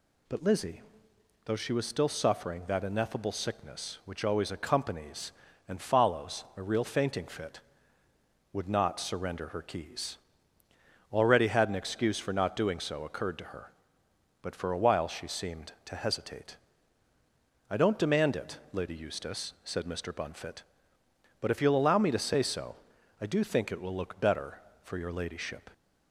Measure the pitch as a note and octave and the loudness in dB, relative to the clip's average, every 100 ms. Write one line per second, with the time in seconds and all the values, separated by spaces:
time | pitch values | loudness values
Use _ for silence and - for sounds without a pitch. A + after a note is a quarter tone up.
0 | _ _ _ - F3+ G#3+ F2 E2 - - | _ _ _ -2 2 2 0 -10 -18 -20
1 | _ _ _ _ - A2 - A#2+ A2+ - | _ _ _ _ -6 -4 0 -2 -2 0
2 | D3 - A#2+ G2+ F2+ F2 F2 F#2+ F#2+ G#2 | 0 2 2 2 -2 -6 -2 0 0 -2
3 | A2+ A#2+ G#2+ - - - D2 C2 - - | -2 -2 -4 -4 -6 -6 -14 -12 -12 -12
4 | - F#2+ G#2+ G#2 F#2+ F#2+ - C#3 - E2+ | -14 -4 0 2 0 -4 2 2 2 -8
5 | D2 C#2+ - - - _ - F#2 - C3 | -10 -12 -14 -16 -20 _ -12 -10 2 6
6 | A2+ D#2 C#2+ - - - F#2+ A2 B2+ D3 | 6 4 -8 -12 -12 -10 0 0 2 0
7 | C#3 - E2 - D#2+ - _ _ _ _ | 0 -2 -8 -12 -12 -14 _ _ _ _
8 | _ _ _ _ _ G2+ F#2 G#2 F2+ - | _ _ _ _ _ -6 0 4 2 0
9 | - F#2 F#2 E2 D2+ E2+ - F#2+ D2+ - | -6 -4 -4 -4 -6 -8 -8 -10 -10 -10
10 | - - _ _ _ _ _ _ _ _ | -10 -10 _ _ _ _ _ _ _ _
11 | _ G#2+ A2+ B2 A2+ A#2 G#2+ F#2+ - - | _ 4 8 8 8 6 4 2 -4 0
12 | A#2 G2+ - G2 F#2 - G#2+ E2+ - D2 | 2 2 -2 0 0 2 0 0 -6 -6
13 | D#2 - G2+ E2+ E2 B1 A#1 _ _ _ | -8 -4 -4 -4 -12 -14 -16 _ _ _
14 | _ _ _ _ F2+ - F#2 F2+ A#2 F#2+ | _ _ _ _ -12 -4 -4 4 6 6
15 | E2+ - - - F2+ E2 D#2 - - - | 2 -6 -8 -6 -6 -8 -14 -18 -14 -4
16 | A2 - - C#2+ - - _ _ _ _ | -2 -4 -6 -14 -16 -20 _ _ _ _
17 | _ _ _ _ _ _ _ G#2 F3+ G#3+ | _ _ _ _ _ _ _ 2 2 4
18 | D3+ D3+ D#3 F#2 - - - G2 F2 D#2+ | 2 4 4 2 -6 -16 -8 -4 -4 -6
19 | D#2 - D#2+ F#2+ - - - F#2 E2+ D#2+ | -8 -8 -8 -8 -10 -12 -6 -4 -4 -6
20 | - - D2+ D#2+ E2 - - _ _ _ | -8 -8 -8 -8 -12 -14 -20 _ _ _
21 | _ _ _ _ A2 A#2 C#3+ C#3 C#3+ G3 | _ _ _ _ -2 4 4 6 6 6
22 | G3 A#2 - D3 - - B1+ - _ _ | 4 2 2 2 2 -2 -8 -14 _ _
23 | _ _ G#2+ F#3+ G#3+ B2+ G#2 F2 F#2 F#2 | _ _ -2 0 2 0 0 -4 -4 -4
24 | F2+ - G#2 E2 C#2 - - _ - F#2 | -6 2 4 4 -2 -12 -20 _ -8 -4
25 | F2 F2 E2+ E2 - - - _ _ _ | -4 -4 -4 -6 -8 -10 -16 _ _ _
26 | _ | _